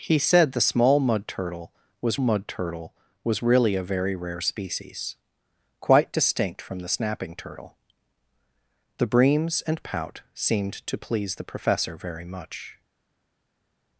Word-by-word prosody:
He 160 - +3
said 155 -1 +5
the 125 - 0
small 125 +6 +5
mud 115 -6 0
turtle 85 -2 -7 0.3
was 120 +3 0
mud 110 -6 +1
turtle 85 -2 -7 0.3
was 110 -2 -1
really 120 -3 +4
a 95 - -2
very 95 +1 -2
rare 90 -1 -7
species, 95 -1 -4 0.6
quite - - +5
distinct - - +1
from 95 - -9
the 90 -1 -9
snapping 100 -6 -2
turtle. - - -13 1.2
The 125 - +1
breams 145 +8 +4
and 160 0 -2
pout 80 -5 -7
seemed 100 -3 0
to - - -3
please 105 -5 -3
the - - -11
Professor 80 - -1
very 85 0 -9
much. 90 -1 -11
100 Hz, 135 wpm, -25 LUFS, 90-125 Hz, 1.2 s, said